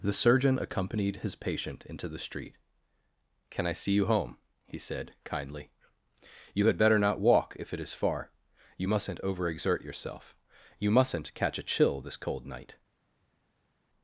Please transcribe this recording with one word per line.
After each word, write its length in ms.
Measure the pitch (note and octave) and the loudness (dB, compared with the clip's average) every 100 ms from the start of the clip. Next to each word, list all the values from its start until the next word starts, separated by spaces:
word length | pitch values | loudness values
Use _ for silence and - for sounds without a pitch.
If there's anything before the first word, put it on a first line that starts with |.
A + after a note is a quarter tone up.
The 100 | F#2+ | 2
surgeon 440 | - A#2+ B2+ C3+ C3 | 4 6 6 4 2
accompanied 600 | - - F#2 A2 G2+ G2 | -2 -2 -2 0 0 -2
his 180 | G#2 | -6
patient 500 | - - D#2 - C#2 | -4 -4 -4 -6 -8
into 240 | - D#2+ E2+ | -10 -8 -8
the 80 | D#2 | -6
street. 380 | - - - - _ _ _ _ _ _ _ _ _ | -6 -6 -10 -16 _ _ _ _ _ _ _ _ _
"Can 160 | - F2 | -2 0
I 60 | |
see 180 | E2+ - | 0 2
you 160 | G2+ F#2+ | 2 4
home?" 300 | G#2+ C2+ - _ _ | 2 0 -10 _ _
he 140 | _ D#2+ | _ -6
said, 340 | - C#2+ C2 - | -4 -4 -8 -14
kindly. 460 | - D2 C#2 D2 C#2+ _ _ _ _ _ - - - | -6 -6 -6 -10 -12 _ _ _ _ _ -20 -20 -6
"You 100 | G2 | 2
had 120 | G#2 F2 | 4 6
better 200 | A2 G#2+ | 6 6
not 220 | G#2 G2 | 4 4
walk, 360 | G#2+ A2 - - | 4 4 2 -10
if 120 | - | -8
it 80 | D#2+ | -4
is 140 | D#2+ | -4
far. 380 | - F#2+ D2+ - _ _ _ - - | 0 0 0 -6 _ _ _ -20 -6
You 100 | F#2 | 0
mustn't 340 | G#2+ - F2+ | 0 -2 -4
overexert 600 | G2 F2+ F2 D#2+ F#2+ F2 | -4 -2 -4 -2 0 0
yourself; 540 | C#2+ - - G#1+ - _ _ - - _ | -2 -8 -8 -10 -18 _ _ -20 -20 _
you 120 | G#2 | 2
mustn't 440 | A#2 C3 E2 D2+ | 4 4 -2 -6
catch 240 | - E2+ - | -4 -4 -4
a 60 | |
chill 360 | - - C3+ C#2 | -6 2 2 2
this 160 | C2+ - | -8 -6
cold 300 | - - C2 | -6 -6 -8
night." 320 | A#1+ A#1 - _ _ _ _ _ _ _ _ _ _ _ _ | -14 -14 -20 _ _ _ _ _ _ _ _ _ _ _ _